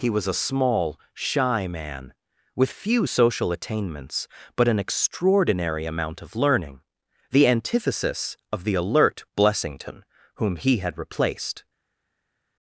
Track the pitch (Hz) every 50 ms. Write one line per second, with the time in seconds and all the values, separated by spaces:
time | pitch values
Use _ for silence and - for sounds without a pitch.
0 | - 120 104 104 92 95 87 - - - 135 135 131 127 117 98 87 78 73 _
1 | _ _ _ - - - - 143 131 127 120 107 95 90 87 82 78 73 69 67
2 | 65 65 - _ _ _ _ _ _ _ _ - 131 - - - - 202 240 247
3 | 190 131 - - 120 120 117 - 110 90 87 - - - 107 107 101 90 78 71
4 | 67 - - - - _ - - - - _ - 120 120 110 101 95 - - -
5 | - - - - 175 190 196 202 175 120 98 90 87 82 78 78 80 80 80 82
6 | 80 80 80 - 87 - - 113 139 143 135 104 82 69 67 67 _ _ _ _
7 | _ _ _ _ _ _ - 139 143 123 123 113 - - - 240 - - 113 -
8 | - 78 69 - - - - _ _ _ - 90 87 107 95 90 87 98 120 156
9 | 143 92 - - - _ _ - 101 104 104 - - 76 71 67 - - - -
10 | _ _ _ _ _ _ _ - 113 101 90 82 - 131 131 104 90 87 78 -
11 | 78 _ - - 131 90 67 - - - - - _ _ _ _ _ _ _ _
12 | _ _ _ _ _ _ _ _ _ _ _ _ _